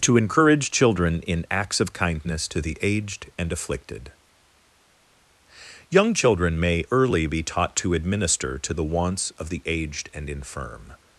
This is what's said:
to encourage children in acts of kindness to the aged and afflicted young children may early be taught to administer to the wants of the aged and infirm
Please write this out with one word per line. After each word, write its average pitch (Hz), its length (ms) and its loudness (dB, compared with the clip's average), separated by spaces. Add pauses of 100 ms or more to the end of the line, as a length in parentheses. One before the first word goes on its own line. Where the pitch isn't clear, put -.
to 123 160 4
encourage 151 540 4
children 87 500 2
in 82 300 -2
acts 101 280 -2
of 101 140 0
kindness 82 540 -4
to - 160 -4
the 80 200 -6
aged 104 560 -4
and 85 140 -4
afflicted - 600 -8 (1800)
young 202 240 6
children 87 440 4
may 85 320 2
early 120 360 2
be 78 180 -2
taught - 340 -2
to 90 140 0
administer 85 680 -2
to - 140 -6
the 80 120 -2
wants 87 480 -2
of - 180 -10
the 85 160 -6
aged 80 480 -6
and 73 160 -10
infirm 69 640 -12 (240)